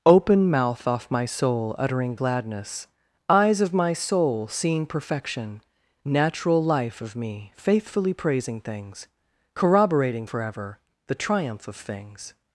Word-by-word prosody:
Open 190 +3 +8
mouth 125 -6 0
off 120 -1 -2
my 120 -1 0
soul 120 -3 -2
uttering 130 -2 -2
gladness, 115 -4 -4 0.4
Eyes 205 +1 +6
of 200 -3 +1
my 175 -2 +2
soul 155 - 0
seeing 160 +6 -1
perfection, 135 -8 -6 0.4
Natural 155 +3 +2
life 145 -8 -1
of 115 0 -10
me 105 -3 -9
faithfully 205 -2 0
praising 130 -9 -3
things, 105 -3 -11 0.5
Corroborating 150 - +3
forever 105 -2 -8 0.3
the 135 - -3
triumph 140 - -3
of 105 - -13
things. 105 -1 -12
130 Hz, 125 wpm, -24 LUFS, 110-170 Hz, 0.5 s, Open